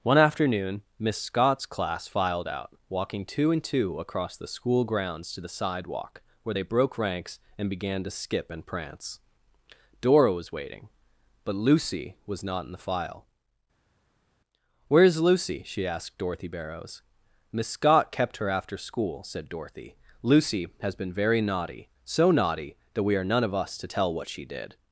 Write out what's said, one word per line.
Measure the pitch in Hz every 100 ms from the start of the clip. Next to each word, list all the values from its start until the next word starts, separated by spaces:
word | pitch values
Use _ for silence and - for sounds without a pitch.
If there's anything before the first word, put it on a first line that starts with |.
One | 113 147
afternoon, | 151 - 147 104 95 101 _ _
Miss | 110 101
Scott's | - 117 131 135 -
class | - 85 85 -
filed | 101 92 87 80
out, | 67 - _ _
walking | 92 98 104 95
two | - 151
and | 165
two | - 135 98 78
across | - 95 90 -
the | -
school | - 120 123 113
grounds | 107 92 82 87
to | -
the | 87
sidewalk, | - 98 90 87 64 - - _ _
where | 113
they | 98
broke | 90 113 135 -
ranks | 104 90 87 - _ -
and | 101
began | 95 98 98
to | 92
skip | - - 92 -
and | 82
prance. | - 90 73 - - - _ _ _ _ _ - _ _
Dora | 123 151 123
was | 87 85
waiting, | 78 69 50 - _ _ _ _ _
but | - 98
Lucy | 117 151 - 90 69 - -
was | 95
not | 95 92 69
in |
the | 90
file. | - 90 82 - _ _ _ _ _ _ _ _ _ _ _ _ _ _ _ _ _
"Where | 151
is | 185 160
Lucy?" | 170 180 - 73
she | - - 92
asked | 85 - -
Dorothy | 90 85 92
Barrows. | 85 78 82 - - _ _ _ _ _
"Miss | 113 113
Scott | - 151 156 -
kept | - 123 -
her | 101
after | 95 - 95
school," | - - 101 69
said | - 90 73
Dorothy. | 85 73 - 57 _ - -
"Lucy | 117 147 151 101 82 _
has | 101
been | 92 95
very | 90 107 117
naughty, | 107 92 85 60 - _
so | - - 175
naughty | 151 90 80 73 - _
that | -
we | 101 98
are |
none | 92 120
of | 110 98
us | - -
to | 87
tell | - 92
what | 80 67
she | -
did." | 67 67 50 - _